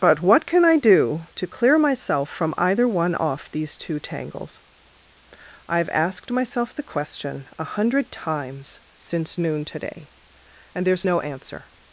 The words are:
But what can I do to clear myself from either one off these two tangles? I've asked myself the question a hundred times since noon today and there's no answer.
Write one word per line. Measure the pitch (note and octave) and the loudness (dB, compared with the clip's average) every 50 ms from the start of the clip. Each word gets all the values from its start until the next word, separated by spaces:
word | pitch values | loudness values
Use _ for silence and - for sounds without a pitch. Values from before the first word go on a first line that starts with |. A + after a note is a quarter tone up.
But | - F3 D#3 D3+ | 6 6 4 6
what | D#3+ F3+ A3 D#4+ - | 6 6 6 4 4
can | - E4 F4+ E4+ | 2 2 4 6
I | E4 E4 | 6 4
do | D4+ - A3+ F#3+ E3 C3 A#2 C#3+ E3 D#3+ - - | 6 6 6 6 6 6 2 0 -4 -8 -12 -8
to | - F#3+ | -8 -8
clear | F3+ - - A#3+ B3 D4 | -8 -4 2 4 4 6
myself | D#4+ D4+ C#4+ C4+ - - - D#3+ C#3+ C#3+ | 6 4 2 0 -2 -2 0 0 0 0
from | - - - E3+ D#3+ - | -4 -4 -2 -2 -2 0
either | - F3+ F3+ G3 G#3+ B3 | 0 0 2 2 2 2
one | B3 G#3+ F3 E3 F3 E3+ | 2 2 2 2 2 0
off | - - D#3 C3+ C#3 - - | 0 0 0 -2 -4 -8 -8
these | - D#3 D#3 D3+ - | -6 -6 -6 -6 -8
two | - - - D#3 D3 | -12 -8 -6 -6 -6
tangles? | - - D#3 C3 B2+ D3 - - - D3+ - - _ _ _ _ _ _ _ _ _ _ _ _ _ _ - - - - - - - - | -6 -6 -8 -8 -8 -8 -8 -10 -10 -12 -14 -20 _ _ _ _ _ _ _ _ _ _ _ _ _ _ -20 -20 -20 -20 -20 -20 -8 -2
I've | E3+ E3+ E3 - | 0 0 0 0
asked | - - D#3+ F#3 G3+ - - - | 0 0 0 0 -2 -8 -8 -4
myself | A#3+ B3+ B3+ - - B3 A#3+ - - | -2 -2 -2 -2 -2 -4 -4 -4 -6
the | - C#4+ | -10 -10
question | - - D3 D3 - - - - C#3+ C#3 C#3 C3+ - - | -6 -6 -6 -6 -6 -8 -8 -8 -8 -8 -8 -12 -14 -10
a | - D#3+ | -10 -8
hundred | - - - G#3+ A#3 A#3+ C#4 C4+ - | -6 -2 0 0 2 2 0 -2 -2
times | - - - E3 D#3 D3 C#3 B2+ C3+ C#3 C3+ - - - _ _ _ | -10 -8 -4 -4 -4 -4 -4 -8 -10 -12 -12 -14 -14 -16 _ _ _
since | _ - - - E3+ D#3+ - - | _ -8 -4 -2 -2 -2 -2 -4
noon | - E3+ D#3+ D#3 D3+ D3 | -2 -2 -2 -2 -2 -4
today | - - D3 - - - - C#3+ - _ _ _ _ _ _ _ - - - - - _ | -6 -8 -8 -8 -8 -10 -12 -18 -20 _ _ _ _ _ _ _ -20 -20 -20 -20 -10 _
and | F#3 F#3 | -2 0
there's | F#3 F#3 F3+ - | 0 0 0 0
no | F#3 F3+ E3 | 0 0 0
answer. | - D3 C#3 C3 - - - - - - _ _ _ _ | -2 -4 -8 -8 -10 -12 -12 -12 -14 -16 _ _ _ _